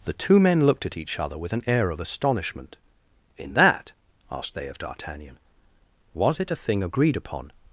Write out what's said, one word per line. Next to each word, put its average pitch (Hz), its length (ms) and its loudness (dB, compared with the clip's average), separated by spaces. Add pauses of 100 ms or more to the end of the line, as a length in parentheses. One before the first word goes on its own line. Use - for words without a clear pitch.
The - 80 -4
two - 260 6
men 180 260 6
looked 139 200 2
at - 120 -6
each 78 220 -8
other 73 180 -4
with 82 160 -6
an 113 140 -4
air 120 240 2
of 78 80 -6
astonishment. 87 760 -4 (600)
"In - 160 -12
that?" - 400 4 (380)
asked 65 240 -10
they 71 120 -8
of 67 100 -12
D'Artagnan; 71 600 -12 (760)
"was 120 260 2
it 185 120 -4
a - 40 -2
thing 101 280 -2
agreed 131 340 2
upon?" 73 340 -10 (220)